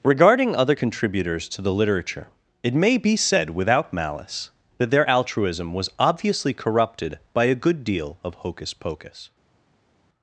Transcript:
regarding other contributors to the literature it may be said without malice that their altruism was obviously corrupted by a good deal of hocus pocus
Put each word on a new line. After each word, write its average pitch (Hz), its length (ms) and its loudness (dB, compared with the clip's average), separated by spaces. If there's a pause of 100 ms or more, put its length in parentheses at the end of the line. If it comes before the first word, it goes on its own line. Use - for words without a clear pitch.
regarding 190 520 6
other 131 180 2
contributors 95 760 -2
to - 120 -10
the 95 120 0
literature 98 560 -2 (340)
it 120 100 -2
may 202 240 4
be 208 200 2
said 85 340 0
without 95 420 0
malice 76 600 -6 (260)
that 120 140 0
their 143 180 4
altruism 95 640 0
was 95 160 -4 (100)
obviously 165 540 0
corrupted 110 680 -2 (140)
by 120 140 2
a 131 100 2
good 156 260 0
deal 87 400 -4
of 87 140 -6
hocus - 380 -10
pocus - 560 -12 (920)